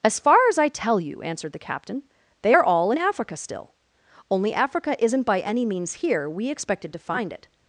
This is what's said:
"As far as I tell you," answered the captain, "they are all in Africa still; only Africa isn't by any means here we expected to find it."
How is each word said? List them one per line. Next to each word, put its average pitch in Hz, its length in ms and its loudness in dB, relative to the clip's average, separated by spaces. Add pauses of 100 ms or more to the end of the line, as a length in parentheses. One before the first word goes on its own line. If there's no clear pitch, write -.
"As 220 160 2
far 302 180 6 (120)
as 381 80 2
I 302 100 4
tell 226 320 0
you," 151 220 -6
answered 160 320 -8
the 156 60 -12
captain, 208 440 -8 (380)
"they 214 140 6
are 349 100 6
all 180 300 2
in 247 80 2
Africa 330 400 -4
still; - 340 -12 (580)
only 196 240 0
Africa 269 500 -2
isn't 240 200 2
by 202 160 2
any 240 260 -2
means 180 300 -4
here 170 340 -2
we 196 200 -6
expected 180 440 -6
to 165 60 -12
find 175 320 -6
it." - 160 -16 (220)